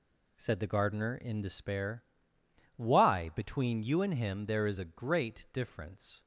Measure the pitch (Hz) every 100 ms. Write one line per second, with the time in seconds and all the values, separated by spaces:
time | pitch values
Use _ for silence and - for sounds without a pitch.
0 | _ _ _ _ - 101 101 104 104 107
1 | 110 127 120 107 95 - - 98 98 117
2 | _ _ _ _ _ _ _ - 117 151
3 | 214 95 82 95 - - 123 113 110 160
4 | 202 143 110 95 104 107 104 98 85 -
5 | 123 170 117 - - 131 120 - 78 95
6 | - -